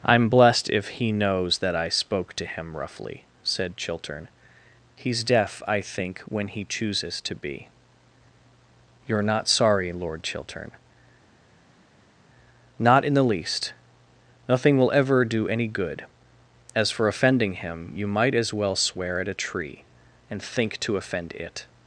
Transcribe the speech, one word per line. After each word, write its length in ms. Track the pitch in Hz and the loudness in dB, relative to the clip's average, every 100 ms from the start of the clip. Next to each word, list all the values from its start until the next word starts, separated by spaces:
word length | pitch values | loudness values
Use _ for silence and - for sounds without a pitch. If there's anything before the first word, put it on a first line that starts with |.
"I'm 260 | - 120 113 | 6 6 6
blessed 400 | 123 120 113 - | 8 8 6 0
if 180 | 107 - | -2 -2
he 240 | - 117 | -4 -2
knows 480 | 107 101 95 90 - | 2 2 2 0 -2
that 160 | - | 0
I 140 | 85 85 | 0 -2
spoke 440 | - - 98 87 - | -2 -2 -4 -4 -8
to 80 | |
him, 300 | 85 - 82 | -8 -8 -10
roughly," 520 | 78 69 - 52 - _ _ | -8 -10 -10 -12 -12 _ _
said 340 | - - 90 - | -6 -4 -4 -6
Chiltern. 520 | - 85 - 76 - _ _ _ _ _ _ | -6 -6 -8 -12 -12 _ _ _ _ _ _
"He's 280 | - 131 113 | -8 -4 -2
deaf, 380 | 113 120 98 - - | 2 2 2 -4 -4
I 140 | 104 | -4
think, 400 | - - 92 92 | -4 -6 -6 -8
when 220 | - 107 101 | -8 -6 -6
he 180 | 110 | -8
chooses 560 | 98 - 110 101 85 - | -8 -6 -4 -4 -6 -10
to 140 | - | -10
be." 340 | 80 73 69 - _ _ _ _ _ _ _ _ _ _ _ _ _ | -8 -8 -10 -14 _ _ _ _ _ _ _ _ _ _ _ _ _
"You're 160 | - 107 | -2 0
not 260 | 104 110 - | 2 0 0
sorry, 440 | - 113 101 90 | 4 4 4 0
Lord 300 | 87 85 82 | -4 -6 -6
Chiltern." 480 | - 80 - - 76 - _ _ _ _ _ _ _ _ _ _ _ _ _ _ _ _ _ _ _ - | -8 -8 -10 -12 -14 -18 _ _ _ _ _ _ _ _ _ _ _ _ _ _ _ _ _ _ _ 0
"Not 260 | 117 135 | 6 6
in 80 | 139 | 6
the 120 | 139 | 4
least. 500 | 127 95 78 - - - _ _ _ _ _ _ - | 4 2 -2 -6 -6 -12 _ _ _ _ _ _ 0
Nothing 300 | 127 151 139 | 4 6 6
will 120 | 127 | 4
ever 320 | 143 135 131 | 4 4 4
do 240 | 117 113 110 | 4 0 0
any 200 | 113 113 | 0 -2
good. 380 | 110 85 73 - _ _ _ _ _ - | -2 -4 -6 -14 _ _ _ _ _ -6
As 140 | 110 107 | -2 0
for 180 | - 107 | 2 0
offending 460 | - 131 131 104 | 4 4 4 0
him, 360 | 90 87 82 85 | -2 -8 -8 -10
you 160 | 95 101 | -6 -2
might 260 | 104 123 | 2 2
as 180 | 117 113 | 2 0
well 240 | 107 101 | -2 -2
swear 440 | 95 - 92 90 90 | 0 -2 -4 -4 -2
at 80 | 95 | -4
a 80 | |
tree, 480 | 92 - 95 73 - _ _ _ _ _ | -6 -6 -6 -8 -12 _ _ _ _ _
and 100 | 104 | -10
think 400 | - - 110 - | -6 -2 -2 -2
to 160 | - 98 | -4 -4
offend 360 | - 90 85 | -4 -8 -8
it. 340 | - 85 - - _ | -10 -12 -12 -18 _